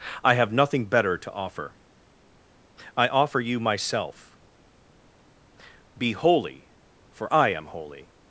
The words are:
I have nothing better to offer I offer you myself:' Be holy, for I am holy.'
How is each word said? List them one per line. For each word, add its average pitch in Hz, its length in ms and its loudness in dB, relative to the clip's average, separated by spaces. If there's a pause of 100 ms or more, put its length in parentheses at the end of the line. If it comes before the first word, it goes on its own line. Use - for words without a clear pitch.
(240)
I 123 120 6
have 117 160 2
nothing 131 340 2
better 98 320 2
to - 140 -12
offer 92 460 -10 (1200)
I 123 100 2
offer 135 320 2
you 120 200 -2
myself:' 107 800 -4 (1600)
Be 120 160 -2
holy, 110 560 0 (420)
for - 200 -8
I 147 180 4
am 78 180 -4
holy.' 76 420 -14 (220)